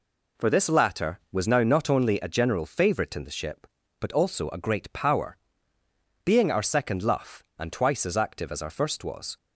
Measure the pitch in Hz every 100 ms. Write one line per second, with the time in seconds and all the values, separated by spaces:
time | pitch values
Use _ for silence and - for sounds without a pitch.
0 | _ _ _ _ 113 156 196 160 110 -
1 | 80 85 _ 92 92 123 113 151 - 135
2 | 120 101 90 - 123 95 76 - 196 160
3 | 85 82 69 - 78 - - _ _ _
4 | - 143 185 - 73 90 107 107 - -
5 | 143 131 67 - _ _ _ _ _ _
6 | _ _ - 233 190 104 - 147 - 95
7 | 107 - - - _ - 80 - 127 139
8 | 92 104 110 - 80 73 76 - 147 -
9 | 82 - - - _